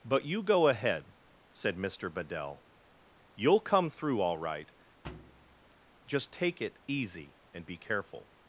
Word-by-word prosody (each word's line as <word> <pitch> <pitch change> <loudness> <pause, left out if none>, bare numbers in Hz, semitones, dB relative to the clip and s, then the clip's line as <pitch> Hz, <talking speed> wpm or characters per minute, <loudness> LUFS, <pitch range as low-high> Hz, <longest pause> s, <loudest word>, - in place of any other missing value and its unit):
"But 135 +1 +2
you 190 +9 -2
go 190 -6 +6
ahead," 130 -6 +1 0.4
said - - -2
Mister 95 0 -4
Bedell; 70 0 -7 0.7
"you'll 140 - +6
come 190 -6 +3
through 140 -6 -2
all 85 -4 +1
right. 80 -2 -6 1.3
Just 140 -3 -2
take 175 0 -1
it - - -6
easy 95 - -5 0.2
and 85 - -12
be 85 +1 -11
careful." - - -5
130 Hz, 135 wpm, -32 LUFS, -, 1.3 s, go